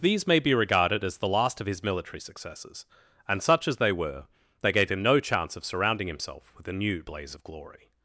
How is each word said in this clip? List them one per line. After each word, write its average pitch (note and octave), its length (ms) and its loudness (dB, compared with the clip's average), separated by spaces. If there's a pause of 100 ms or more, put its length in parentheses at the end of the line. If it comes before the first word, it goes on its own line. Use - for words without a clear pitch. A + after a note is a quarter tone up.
These G3 240 2
may E3+ 140 4
be C#3 160 2
regarded G2 480 4
as F#2 140 -4
the G#2+ 100 -2
last G#2+ 340 0
of G2 60 -4
his F#2+ 160 -4
military F#2 360 -4
successes, - 680 -16 (400)
and G2 160 0
such D#3+ 240 4
as C#3 100 -2
they G#2+ 140 4
were, D2+ 340 -4 (360)
they G2+ 100 4
gave G2 180 4
him F#2+ 140 -2
no C3+ 160 6
chance F2+ 360 -2
of E2+ 80 -12
surrounding G2+ 440 -2
himself D2 500 -10
with - 100 -14
a F2+ 60 -6
new F#2+ 300 -2
blaze D2+ 340 -12
of - 100 -18
glory. D#2 460 -16 (180)